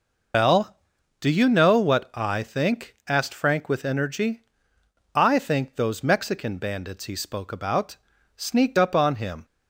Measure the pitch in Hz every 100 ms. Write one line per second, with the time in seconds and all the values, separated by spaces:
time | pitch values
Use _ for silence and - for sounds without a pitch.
0 | _ _ _ 113 117 185 214 _ _ _
1 | _ _ 139 160 254 202 165 226 185 127
2 | - - 107 104 110 135 165 240 - _
3 | - 139 135 - 147 151 - 135 135 135
4 | 143 143 220 226 _ _ _ _ _ _
5 | _ 147 190 277 - 143 131 - 113 107
6 | 135 208 - - 117 92 101 98 92 95
7 | - 95 - 101 95 92 98 143 208 -
8 | _ _ _ _ - 240 262 190 185 175
9 | 147 123 107 80 - _